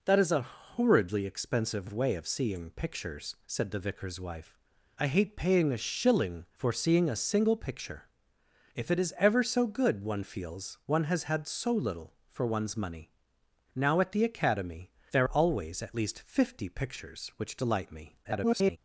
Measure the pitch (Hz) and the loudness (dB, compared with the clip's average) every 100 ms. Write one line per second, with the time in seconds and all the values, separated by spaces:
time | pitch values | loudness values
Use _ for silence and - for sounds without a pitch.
0 | - 196 170 156 123 - - - 240 151 | 4 4 4 2 -2 -14 -10 0 6 6
1 | 90 104 98 - - 123 107 107 90 104 | 6 -2 -2 -8 -2 -2 0 -4 -6 -2
2 | 135 87 - - 120 92 82 - 165 - | 0 -2 -4 -4 -2 -4 -8 -6 -6 -6
3 | 90 73 - - - - 104 98 98 - | -8 -10 -12 -16 -10 -6 -4 -2 -4 -6
4 | 95 90 90 82 - _ _ _ _ - | -8 -8 -8 -8 -12 _ _ _ _ -4
5 | 143 156 208 - 170 185 151 120 - - | 0 2 0 0 2 4 4 0 -4 0
6 | 247 214 95 85 82 _ 123 - 165 170 | 4 4 2 -4 -12 _ -2 0 2 4
7 | 170 107 - 208 220 220 - - - 76 | 4 0 0 2 2 2 -4 -8 -10 -12
8 | - _ _ _ _ _ _ - 151 175 | -14 _ _ _ _ _ _ -10 -2 0
9 | 175 - 202 233 240 247 240 202 247 107 | 0 4 4 4 2 0 0 2 2 2
10 | 104 101 95 - 85 87 - - - 156 | -2 -4 -4 -6 -8 -8 -12 -14 -2 0
11 | 151 175 - 156 151 - 240 233 117 82 | 2 -2 0 -4 -4 -6 -2 0 0 -4
12 | - _ _ - 120 110 107 113 92 82 | -12 _ _ -4 0 0 -2 -2 -4 -6
13 | 78 _ _ _ _ _ _ 131 139 165 | -14 _ _ _ _ _ _ 0 2 4
14 | 185 208 226 - 143 101 90 82 95 _ | 2 2 0 2 2 2 -2 -8 -14 _
15 | _ 135 127 147 170 120 80 - 113 117 | _ 2 4 4 4 2 -4 -8 -8 -4
16 | 107 - - - 254 - 92 - 131 - | -4 -6 -4 2 2 0 -8 -6 -6 -6
17 | 76 78 - _ 107 - 123 104 92 78 | -14 -14 -16 _ -8 -4 0 0 -2 -14
18 | 78 _ - 110 233 233 196 - | -16 _ -6 -2 0 2 0 2